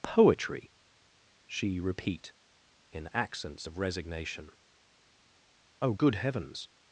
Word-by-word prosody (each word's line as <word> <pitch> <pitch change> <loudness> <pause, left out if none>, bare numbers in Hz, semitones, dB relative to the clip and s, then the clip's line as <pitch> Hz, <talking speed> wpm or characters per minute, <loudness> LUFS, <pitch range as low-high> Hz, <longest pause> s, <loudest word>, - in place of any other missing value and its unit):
"Poetry?" - - +6 0.7
she 95 -3 -2
repeat, 90 +1 -4 0.6
in 80 0 -10
accents - - -3
of 80 +3 -12
resignation. 85 -4 -4 1.3
"Oh, 130 -4 +3
good 140 +7 +5
heavens!" 130 -3 -3
95 Hz, 85 wpm, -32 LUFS, 85-115 Hz, 1.3 s, Poetry